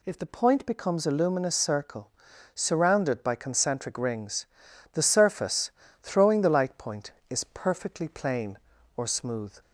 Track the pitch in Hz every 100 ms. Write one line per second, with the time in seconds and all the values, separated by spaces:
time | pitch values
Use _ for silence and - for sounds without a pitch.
0 | - 175 170 - 240 269 - 226 185 170
1 | 151 143 175 185 180 - - 143 - 110
2 | 104 _ - - - - - 160 180 202
3 | 165 120 127 120 - 123 147 135 - 117
4 | 123 113 101 - - _ - - - 165
5 | - 220 208 - 95 - - _ - _
6 | - 196 202 214 185 147 131 - 123 104
7 | - _ _ 127 - - 185 180 196 -
8 | 160 - 143 123 107 98 _ _ _ -
9 | 120 - 127 113 104 - _